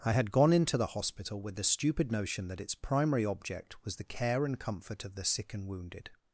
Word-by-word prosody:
I 115 - +2
had 110 -4 +2
gone 145 +7 +8
into 165 -5 +5
the 115 - +1
hospital 100 -1 -4
with 105 -2 -9
the 105 - -6
stupid 145 - +3
notion 100 -3 -2
that 95 +2 -8
its 100 - -3
primary 135 -5 +1
object 100 -1 -7
was - - -6
the - - -10
care 125 +4 0
and 135 -3 -3
comfort 105 0 -8
of 100 0 -12
the 95 -3 -8
sick 105 - +1
and 100 -2 -7
wounded. 90 -3 -11
105 Hz, 225 wpm, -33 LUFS, 100-130 Hz, -, gone